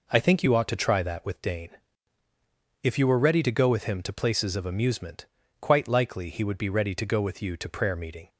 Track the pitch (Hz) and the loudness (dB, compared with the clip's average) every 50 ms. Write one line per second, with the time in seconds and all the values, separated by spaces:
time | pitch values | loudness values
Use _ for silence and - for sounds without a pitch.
0 | _ _ - 117 - 180 190 175 - 139 120 113 113 - 117 98 - - 110 95 | _ _ 2 4 4 4 4 4 4 4 4 4 2 0 -2 -2 2 2 2 2
1 | 87 85 85 85 _ 101 92 _ - 98 87 82 85 - - _ _ _ _ _ | 2 -2 -6 -6 _ -8 -8 _ -4 -4 -4 -4 -10 -14 -18 _ _ _ _ _
2 | _ _ _ _ _ _ _ _ _ _ _ _ _ _ _ _ - 131 - 139 | _ _ _ _ _ _ _ _ _ _ _ _ _ _ _ _ -4 -2 0 2
3 | 135 131 127 123 127 151 165 170 147 131 110 - 131 127 120 104 - - 101 92 | 2 4 4 4 4 4 4 2 0 2 2 2 4 4 2 0 0 -2 -4 -4
4 | 90 - 104 - - 120 107 - - 98 90 101 90 90 90 101 117 127 117 - | -4 -8 -6 -2 -2 0 0 0 -2 -2 -4 -4 -4 -4 -2 0 0 0 0 -2
5 | 90 82 - - - _ _ _ _ _ _ _ - - 147 151 - - 120 123 | -6 -12 -12 -16 -20 _ _ _ _ _ _ _ 2 4 4 4 4 2 2 2
6 | 127 - - 95 87 82 - - 107 101 101 - 107 98 95 107 104 101 92 - | 2 0 -4 -8 -8 -6 -4 -2 -2 -2 -2 -2 -2 -2 0 0 0 -2 -2 -4
7 | 113 101 113 107 101 95 92 - 104 95 87 - - 87 - - 117 101 90 85 | -2 0 0 0 0 -2 -4 -6 -6 -6 -6 -6 -8 -10 -4 -2 -2 -2 -2 -4
8 | 85 80 80 82 82 _ _ | -8 -10 -12 -14 -18 _ _